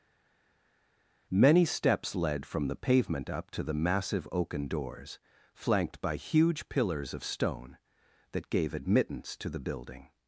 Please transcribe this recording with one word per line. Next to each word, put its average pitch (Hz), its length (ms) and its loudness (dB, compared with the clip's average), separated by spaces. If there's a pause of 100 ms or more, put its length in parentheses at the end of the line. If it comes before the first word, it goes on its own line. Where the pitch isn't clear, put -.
(1300)
Many 147 360 8
steps - 480 0
led 78 320 0
from 73 220 -2
the 69 80 -2
pavement 110 520 0
up 80 220 -6
to - 120 -6
the 76 120 -2
massive 90 580 0
oaken 78 340 -2
doors, 65 520 -6 (340)
flanked 98 480 0
by 78 160 -2
huge 156 540 0
pillars 85 420 -2
of 73 100 -8
stone, 65 540 -4 (560)
that 87 160 -6
gave 80 240 0
admittance 78 640 -2
to 85 140 -6
the 78 80 -6
building. 65 500 -8 (180)